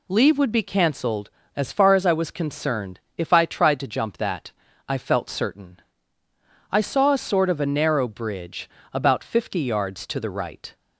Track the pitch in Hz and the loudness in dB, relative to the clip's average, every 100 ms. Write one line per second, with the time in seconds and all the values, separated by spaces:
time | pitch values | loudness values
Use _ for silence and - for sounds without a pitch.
0 | _ 196 277 285 269 220 - 196 165 - | _ 4 4 4 2 0 0 2 2 0
1 | 120 107 104 _ _ - 139 - 196 190 | -2 -2 -6 _ _ -6 -4 4 4 6
2 | 180 160 165 - 156 - 143 113 98 92 | 4 0 -2 -4 -6 -4 -4 -4 -6 -12
3 | _ - 165 170 170 - 165 143 127 131 | _ -6 2 4 4 2 2 2 -4 -4
4 | 110 - 104 90 - _ _ _ - 135 | -6 -4 -4 -4 -10 _ _ _ -8 -8
5 | - 131 - - 107 98 90 90 _ _ | 0 -2 -2 -6 -6 -6 -18 -20 _ _
6 | _ _ _ _ _ _ _ 214 208 269 | _ _ _ _ _ _ _ -2 0 2
7 | 277 277 - 196 185 151 143 143 160 151 | 2 2 0 0 2 0 0 0 2 2
8 | 123 107 113 95 87 - - _ - 135 | -2 -4 -6 -6 -8 -12 -16 _ -8 0
9 | 135 131 - 233 - 185 131 107 98 95 | 2 0 0 -4 -2 -4 -2 -2 -2 -6
10 | - 131 104 95 87 - - _ _ | -8 -6 -6 -6 -8 -10 -20 _ _